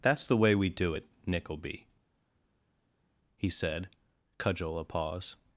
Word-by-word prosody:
'That's 135 +2 +4
the 125 - +5
way 110 -1 +8
we 100 -2 +4
do 85 -2 0
it, - - -5 0.2
Nickleby,' 85 -3 -4 1.5
he - - 0
said, 85 +4 -1 0.5
cudgel 85 -4 -1
a - - -5
pause. 85 +3 -4
90 Hz, 130 wpm, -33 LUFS, 80-100 Hz, 1.5 s, way